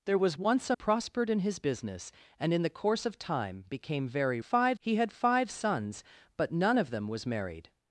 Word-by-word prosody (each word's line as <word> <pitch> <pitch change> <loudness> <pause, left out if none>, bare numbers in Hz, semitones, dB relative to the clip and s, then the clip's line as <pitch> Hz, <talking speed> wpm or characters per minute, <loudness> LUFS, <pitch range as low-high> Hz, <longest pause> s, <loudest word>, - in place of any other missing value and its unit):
There 195 -1 +4
was 190 -5 +2
once 225 +9 +2
a 250 - +4
prospered 235 0 +1
in 220 -2 +3
his 200 -2 -1
business 110 - -4 0.3
and 160 +4 +1
in 170 - +3
the 165 - +1
course 215 +8 0
of 220 - -6
time 95 - -4
became 135 +2 -4
very 130 -2 0
five. 245 - +3
He 225 -1 0
had 230 -2 +2
five 250 +2 +3
sons 110 - -3 0.3
but - - 0
none 200 +9 +4
of 215 - +1
them 105 -2 -4
was 110 +2 -6
married. 95 -9 -5
175 Hz, 205 wpm, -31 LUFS, -, 0.3 s, There